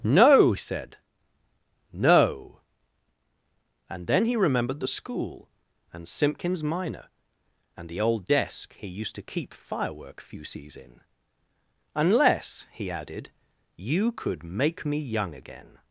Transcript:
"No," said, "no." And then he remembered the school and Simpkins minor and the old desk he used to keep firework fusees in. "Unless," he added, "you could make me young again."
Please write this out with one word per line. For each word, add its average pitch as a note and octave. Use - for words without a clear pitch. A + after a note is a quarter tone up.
"No," E3+
said, -
"no." F2+
And F2+
then D#3
he A#3+
remembered C#3
the D#3
school A#2+
and E2+
Simpkins E3
minor D3+
and E2+
the F2+
old A2
desk -
he -
used G2
to G2+
keep -
firework D#2
fusees D2
in. B1
"Unless," F3
he F#2+
added, E2
"you E3
could E2+
make A2
me D3
young G#2+
again." C2